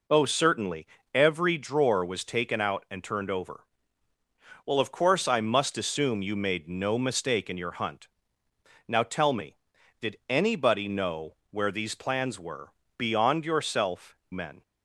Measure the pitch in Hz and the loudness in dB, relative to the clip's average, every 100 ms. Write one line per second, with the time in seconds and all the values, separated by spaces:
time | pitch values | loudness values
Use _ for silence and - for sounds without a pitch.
0 | _ 151 135 - 165 120 98 80 - - | _ 4 4 2 2 2 -4 -6 -12 -20
1 | _ 127 151 156 175 165 120 143 135 98 | _ 4 4 4 -2 -2 -2 2 4 4
2 | 90 92 - 120 123 113 104 98 _ 95 | 0 -6 -4 -4 -2 0 0 -2 _ -14
3 | - 104 98 95 85 - _ _ _ _ | -6 -6 -2 -4 -6 -14 _ _ _ _
4 | _ _ _ _ - - - 139 127 - | _ _ _ _ -20 -14 0 2 2 2
5 | 175 185 - 120 110 127 143 - - - | 4 4 2 2 4 2 2 -4 -4 0
6 | 143 104 98 104 101 90 76 90 101 117 | 0 0 -2 -2 -2 -2 -4 -4 0 0
7 | 131 - 135 120 - 90 87 - 95 71 | 0 -2 0 -2 -2 -8 -8 -6 -8 -8
8 | - _ _ _ _ _ _ - - 113 | -20 _ _ _ _ _ _ -20 -2 0
9 | 120 - 151 117 80 _ _ _ _ _ | 0 2 2 2 -6 _ _ _ _ _
10 | 110 - - 131 214 214 127 101 101 98 | -8 -8 -2 0 2 2 2 2 -2 -2
11 | 92 80 78 _ _ 101 104 101 107 - | -2 -4 -10 _ _ -2 -2 -2 -6 -6
12 | - 131 131 104 85 71 71 _ _ - | -4 -2 -2 -6 -10 -10 -14 _ _ -6
13 | 117 110 117 160 156 156 - 127 98 90 | 0 4 4 2 0 -2 0 0 -2 -4
14 | - _ _ 95 82 67 _ _ | -14 _ _ -10 -10 -14 _ _